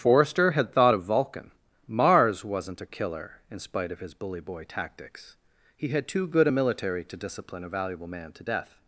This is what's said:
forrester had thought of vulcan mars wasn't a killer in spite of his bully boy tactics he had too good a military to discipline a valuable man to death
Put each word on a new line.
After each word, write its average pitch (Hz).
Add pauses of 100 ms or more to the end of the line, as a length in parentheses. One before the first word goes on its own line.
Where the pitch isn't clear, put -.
forrester 147
had 139
thought 123
of 95
vulcan 110 (380)
mars 117
wasn't 95
a 98
killer 85 (100)
in 104
spite 90
of 87
his 90
bully 95
boy 82
tactics - (420)
he 151
had 139
too 185
good 160
a 139
military 110
to -
discipline 90
a 87
valuable 92
man 87
to -
death -